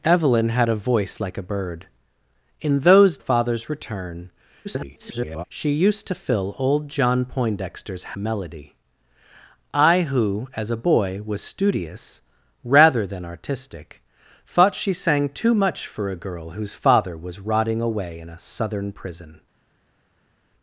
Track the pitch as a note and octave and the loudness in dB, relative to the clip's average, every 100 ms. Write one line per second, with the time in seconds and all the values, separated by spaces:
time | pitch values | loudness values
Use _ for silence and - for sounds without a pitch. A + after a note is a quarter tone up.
0 | D#3 F3 D3+ A#2 A2+ A#2 A#2 A2 B2 A#2+ | 4 4 4 4 2 2 2 2 2 0
1 | G2 - F#2+ - F#2 G2+ F#2 E2 - _ | 0 -4 -4 -4 -6 -4 -4 -8 -14 _
2 | _ _ _ _ _ _ D3+ C#3 D3+ G3 | _ _ _ _ _ _ -2 4 8 8
3 | G3+ D#3 - A#2+ A#2+ A#2 - D3+ - G#2 | 8 2 0 0 2 -2 -4 -8 -6 -6
4 | F2+ E2+ F2+ _ _ _ - - C2+ - | -6 -10 -12 _ _ _ -10 -8 -10 -12
5 | - A#2+ A#2 A#2 - - D3 D3 G3 G#3 | -10 -6 -6 -6 -10 -4 -2 2 2 2
6 | - F3+ - A2 F#2+ - C3+ D3 D3 - | -6 -8 -2 0 -2 -2 0 0 -2 0
7 | B2 B2+ B2+ C3+ A#2+ G2+ F#2 - - F#2 | 2 2 0 -2 -2 -2 -6 -8 -10 -10
8 | - G2+ G#2+ A2 F2 D#2+ C#2 _ _ _ | -10 -6 -4 -4 -6 -10 -16 _ _ _
9 | _ _ _ - - _ _ C#3+ D#3 F3+ | _ _ _ -20 -20 _ _ 2 4 4
10 | D#3 C3+ G#2+ G2+ B2+ - A2 A#2 F3 C#3 | 2 2 2 -2 -6 -6 -4 -2 2 2
11 | F#2+ G2 G#2+ G2+ - - G3+ C3 D#2+ F#2 | 2 -4 -4 -4 -6 0 0 0 -6 -10
12 | - - _ _ _ _ A#2+ C#3 D#3+ C3 | -14 -16 _ _ _ _ 4 6 8 4
13 | G2 F#2+ E2+ E2+ - C3 - D#2 D2 - | -2 -6 -8 -10 -6 -6 -6 -12 -16 -20
14 | _ _ _ _ _ - G3 - - F3 | _ _ _ _ _ 4 4 2 -2 0
15 | - D3 C#3+ - A#3 A3 F#3+ - - - | 0 0 0 0 2 2 0 -2 -12 -6
16 | G2+ F2+ G2 F2 E2 F2 G#2 - C#3 A#2+ | -4 -4 -6 -8 -8 -6 -6 0 4 6
17 | F#2+ E2 F2 F2+ G2 A2 A2 A2+ A#2 G#2+ | 4 -8 -10 -8 -2 0 0 0 -2 -2
18 | F2 E2 E2 E2 - - G#2+ G2+ G2+ - | -6 -8 -12 -12 -12 -4 -2 -2 -4 -6
19 | F#2 E2+ D#2+ D#2 _ _ _ _ _ _ | -10 -10 -14 -20 _ _ _ _ _ _
20 | _ _ _ _ _ _ | _ _ _ _ _ _